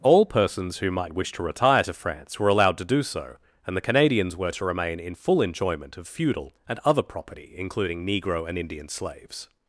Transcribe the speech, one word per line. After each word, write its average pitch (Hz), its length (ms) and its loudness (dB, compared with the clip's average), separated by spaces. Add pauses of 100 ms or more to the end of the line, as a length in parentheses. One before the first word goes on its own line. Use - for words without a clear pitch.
All 196 220 8
persons 95 540 0
who 95 100 0
might 90 240 -4
wish 90 200 -2
to 87 100 -6
retire 117 400 4
to 87 100 -4
France - 460 -8
were 104 80 2
allowed 101 320 6
to 92 60 -8
do 135 180 0
so, 67 320 -8 (320)
and 92 100 -4
the 92 40 -2
Canadians 120 540 2
were 90 180 -2
to - 120 -6
remain 87 340 -2
in 87 140 -10
full 175 300 0
enjoyment 85 520 -4
of 87 120 -14
feudal 107 480 -4 (100)
and - 200 -8
other 147 160 4
property, 73 520 -12
including 90 520 -4
negro 90 420 -2
and 90 100 -4
Indian 78 300 -8
slaves. - 600 -12 (200)